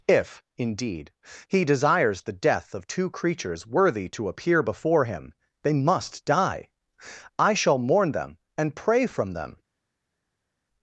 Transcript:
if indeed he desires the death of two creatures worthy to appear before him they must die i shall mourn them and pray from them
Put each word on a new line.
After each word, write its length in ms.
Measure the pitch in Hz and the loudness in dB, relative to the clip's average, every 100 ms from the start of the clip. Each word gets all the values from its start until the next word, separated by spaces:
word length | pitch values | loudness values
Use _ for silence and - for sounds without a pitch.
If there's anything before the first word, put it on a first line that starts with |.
| - | 4
if 340 | 151 90 - _ - | 4 2 -14 _ -6
indeed 540 | 120 107 123 82 71 _ - - - | -6 -4 -6 -8 -12 _ -20 -20 -2
he 160 | 190 | 0
desires 600 | 151 143 143 175 123 95 | 2 2 4 4 2 0
the 100 | - | -8
death 400 | 95 151 104 - | -2 0 0 -4
of 140 | 101 - | -14 -8
two 240 | - 185 | -4 -4
creatures 560 | - 170 170 92 85 110 | -2 -4 -2 -6 -8 -4
worthy 420 | 139 190 107 90 | 2 2 0 -8
to 200 | - 98 | -6 -8
appear 340 | - 170 170 | -4 0 2
before 420 | 107 101 160 165 | 2 -2 2 2
him 280 | 117 85 64 _ _ _ | 2 -4 -12 _ _ _
they 120 | 147 | 0
must 520 | 151 143 170 - - | 2 2 0 -4 -8
die 460 | - 151 180 80 - _ _ _ - - - - | 0 2 2 -4 -12 _ _ _ -20 -20 -12 0
i 140 | 175 | 2
shall 260 | 208 180 135 | 2 2 2
mourn 340 | 123 185 180 | 4 2 2
them 240 | 104 69 - _ - | -2 -8 -14 _ -4
and 180 | 156 | -4
pray 320 | - - 240 247 | -2 2 2 2
from 260 | - 101 | -2 -4
them 240 | 82 67 - _ _ _ _ _ _ _ _ _ _ _ _ | -4 -10 -12 _ _ _ _ _ _ _ _ _ _ _ _